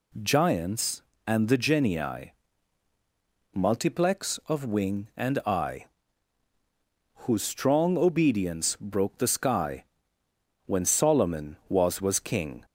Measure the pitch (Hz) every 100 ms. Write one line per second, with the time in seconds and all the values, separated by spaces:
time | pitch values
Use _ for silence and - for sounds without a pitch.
0 | _ 117 101 139 175 98 87 113 - -
1 | _ _ - 110 107 131 120 156 123 82
2 | 71 62 - _ _ _ _ _ _ _
3 | _ _ _ _ _ 101 92 113 170 -
4 | 175 190 - - - 156 131 104 95 101
5 | 107 - 123 139 104 92 69 65 - _
6 | _ _ _ _ _ _ _ _ _ _
7 | _ _ - 104 - - 131 147 170 175
8 | 175 160 156 104 90 82 - - 104 101
9 | 101 - 120 - 139 110 76 67 _ _
10 | _ _ _ _ _ _ - 98 90 -
11 | 156 151 90 80 76 80 _ 92 90 -
12 | 95 95 - 110 76 60 -